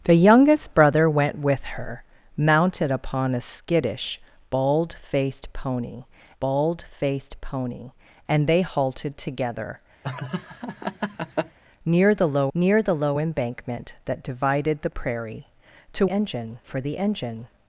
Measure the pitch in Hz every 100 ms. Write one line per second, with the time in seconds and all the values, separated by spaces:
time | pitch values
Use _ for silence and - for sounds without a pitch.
0 | - 170 190 240 285 302 - - 151 156
1 | 160 147 143 - 143 135 - - 120 117
2 | - _ _ - 151 156 180 - 147 131
3 | - 131 131 123 - - - 170 131 104
4 | - - - - _ 131 135 151 165 -
5 | - 139 135 - - - 135 127 120 110
6 | 131 - - _ 131 139 156 170 - -
7 | 143 139 - - - 135 123 - 120 _
8 | - - - 151 147 165 175 - 131 -
9 | 147 - - 127 123 117 110 117 _ _
10 | 135 131 131 175 - - 247 - 196 -
11 | 208 - 165 - 165 _ _ _ 165 170
12 | 196 208 165 139 135 170 180 214 202 160
13 | 147 143 160 156 120 123 - 120 - -
14 | - 127 - 123 139 143 151 151 160 -
15 | 135 117 113 139 - _ _ - - -
16 | 190 196 208 123 113 123 - 135 135 -
17 | 202 202 117 113 127 _